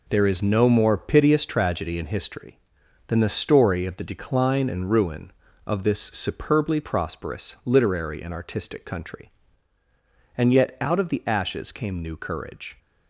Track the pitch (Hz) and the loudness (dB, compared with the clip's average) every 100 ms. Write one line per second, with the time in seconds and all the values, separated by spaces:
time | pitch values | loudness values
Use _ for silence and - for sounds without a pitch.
0 | _ 107 101 92 101 107 123 120 110 104 | _ 2 2 2 2 4 4 4 4 2
1 | - 151 147 151 - 120 90 87 82 85 | 4 4 6 2 0 -2 -2 -2 -4 -6
2 | 80 101 - - - _ _ _ _ _ | -4 -6 -6 -14 -16 _ _ _ _ _
3 | - 117 107 - - 147 110 90 92 92 | -2 2 2 0 4 6 6 2 -2 -6
4 | 90 101 - 131 127 135 131 92 92 113 | -10 -10 -4 0 0 0 -2 -2 2 2
5 | 87 76 90 _ _ _ - 101 101 101 | 2 -4 -14 _ _ _ -6 -2 0 -2
6 | - - - - - 156 151 156 - 101 | -4 -4 -4 -6 0 0 2 -4 -2 -2
7 | 80 - 80 60 - - - 131 113 90 | -2 -6 -10 -10 -12 -10 2 4 4 0
8 | 78 76 87 87 - 107 - - - 85 | -4 -8 -8 -10 -6 -8 -8 -14 -8 -10
9 | - - - _ _ _ _ _ _ _ | -8 -16 -18 _ _ _ _ _ _ _
10 | _ _ _ - 123 131 127 - 131 180 | _ _ _ 0 4 4 2 -2 -2 -2
11 | 180 139 - 107 90 - - - 107 90 | -2 -4 -2 -2 -2 -6 -10 -8 -6 -4
12 | 82 80 - 80 - - - - _ _ | -6 -8 -8 -8 -8 -14 -18 -18 _ _